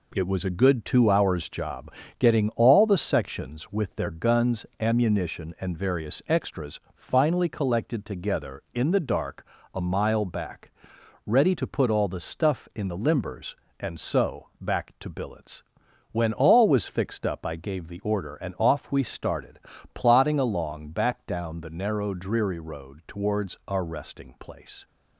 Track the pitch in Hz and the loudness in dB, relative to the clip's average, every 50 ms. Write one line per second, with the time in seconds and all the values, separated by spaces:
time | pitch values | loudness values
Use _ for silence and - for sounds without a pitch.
0 | _ _ - 98 92 92 95 92 - 95 87 90 123 135 139 117 - - - 127 | _ _ -4 -2 0 0 0 0 0 -2 2 4 6 6 6 4 0 2 4 4
1 | 120 107 98 101 101 95 90 87 - - - - 78 76 69 65 78 - - - | 6 6 6 4 4 4 2 0 -2 -6 -8 -6 -6 -6 -6 -8 -12 -14 -16 -18
2 | - - - _ 127 117 113 110 104 107 - - 117 123 143 185 220 220 202 - | -20 -20 -4 _ 4 4 6 4 2 2 2 4 6 8 8 6 6 4 2 0
3 | - - - 123 101 - - - 80 67 76 76 - - 101 107 107 - _ - | 0 0 0 0 0 -2 -8 -8 -8 -8 -10 -14 -12 -6 -2 -2 -2 -2 _ -4
4 | 95 87 82 82 95 117 117 120 120 123 120 113 - - _ _ 113 113 113 120 | -4 -4 -4 -2 0 2 2 4 2 2 0 -2 -6 -14 _ _ 0 2 2 4
5 | 120 110 104 101 90 87 - - 80 82 82 - - 92 87 80 98 95 90 85 | 4 4 4 2 2 0 -4 -8 -10 -10 -8 -6 -4 -4 -4 -2 -2 -2 -2 -2
6 | 78 76 - - - - 160 165 - - - - 76 73 - - _ _ _ _ | -4 -6 -8 -10 -4 -2 -2 -2 -2 -4 -10 -8 -8 -8 -10 -14 _ _ _ _
7 | - - - 127 139 160 175 180 180 165 - - 151 131 120 117 - - 123 110 | -6 0 2 2 4 4 2 0 0 -2 -2 -2 0 0 0 0 0 -2 -6 -8
8 | 101 - 101 87 87 101 95 82 76 69 67 69 _ _ _ 120 127 156 185 196 | -6 -6 -8 -4 -2 -2 -2 -2 -4 -8 -12 -14 _ _ _ -2 0 2 0 0
9 | 151 117 107 82 71 69 - - - _ - - - _ - 95 87 90 90 98 | 0 0 -2 -2 -2 -4 -8 -12 -20 _ -20 -20 -20 _ -4 -2 0 0 2 2
10 | 104 110 110 110 104 92 87 90 80 65 - - - _ _ _ - - - - | 2 2 2 0 0 -2 -2 -6 -6 -6 -10 -16 -20 _ _ _ -20 -20 -20 -20
11 | - - _ _ _ - 107 131 156 185 185 - - 101 - - 135 110 107 107 | -20 -20 _ _ _ 2 2 4 4 4 2 0 -4 -6 0 0 2 2 2 2
12 | 104 92 92 87 - - - _ 160 156 143 - - - _ - 101 92 87 90 | 0 0 -2 -6 -8 -10 -4 _ 2 2 2 0 -8 -12 _ -4 -4 -4 -4 0
13 | 110 147 165 139 90 73 64 58 - - - _ _ _ _ _ - 92 85 85 | 0 2 2 2 0 -2 -8 -8 -12 -14 -14 _ _ _ _ _ -8 -6 -6 -8
14 | - - - 131 117 78 67 71 - _ _ _ 95 98 98 87 - - _ _ | -8 0 2 2 2 2 -2 -8 -16 _ _ _ -4 -2 -2 -2 -2 -6 _ _
15 | - 92 76 - 78 69 62 - - - - - _ _ _ _ _ _ _ _ | -12 -10 -8 -8 -8 -8 -10 -16 -18 -20 -20 -20 _ _ _ _ _ _ _ _
16 | _ _ - 113 117 110 110 - 131 160 214 247 226 190 147 117 - - _ - | _ _ -2 0 0 0 2 2 4 6 6 6 6 6 4 2 2 0 _ -2
17 | 104 - - - - 90 76 - - 85 85 82 82 104 98 92 82 80 87 85 | -2 -2 -4 -4 -4 -4 -4 -2 -4 -6 -6 -4 -4 -4 -4 -4 -6 -8 -12 -8
18 | - 107 107 98 78 71 73 - 92 92 90 - 110 120 139 143 - - 139 139 | -2 -2 -2 -2 -2 -6 -10 -8 -8 -8 -4 0 2 2 2 0 -2 -2 -2 -2
19 | 131 - - - - 101 85 76 65 65 - - _ - - - - - _ - | -2 -2 -6 -6 -4 -2 -2 -2 -6 -10 -20 -20 _ -20 -20 -20 -20 -18 _ 0
20 | - 120 120 127 135 151 151 143 135 120 101 87 82 76 76 76 78 76 82 - | 4 6 6 6 6 4 2 0 0 0 0 0 -2 -2 -6 -8 -10 -6 -4 0
21 | 107 123 123 _ _ - 98 87 87 82 82 85 78 78 80 85 95 107 107 107 | 0 0 -2 _ _ -4 -4 -4 -4 -4 -6 -8 -8 -8 -6 -4 -2 -2 -2 -2
22 | 104 104 98 90 85 95 110 117 107 98 90 82 80 80 76 71 67 67 69 78 | -2 -4 -4 -6 -4 -2 0 0 0 0 -2 -4 -6 -8 -10 -10 -10 -14 -16 -20
23 | _ - - 104 101 104 101 104 101 95 - _ _ - 98 95 90 82 82 76 | _ -14 -8 -2 0 0 0 0 -2 -4 -8 _ _ -4 -2 -2 -2 -2 -6 -8
24 | - - - - 73 65 62 _ - - 71 69 71 - - - - _ _ _ | -8 -12 -14 -16 -16 -18 -16 _ -16 -16 -14 -16 -16 -18 -20 -20 -20 _ _ _
25 | _ _ _ | _ _ _